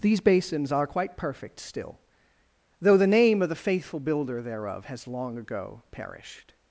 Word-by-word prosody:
These 210 0 +3
basins 180 -7 +2
are 145 +1 +1
quite 180 +5 -5
perfect 150 -6 -8
still, - - -11 0.8
though 200 +2 +8
the 195 0 +5
name 215 -1 +6
of 180 - +1
the 165 - -4
faithful 185 -2 -3
builder 140 -4 -3
thereof 110 +1 -9
has 125 -3 -12
long 125 -1 -7
ago 115 - -10
perished. - - -15
155 Hz, 160 wpm, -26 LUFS, 130-190 Hz, 0.8 s, though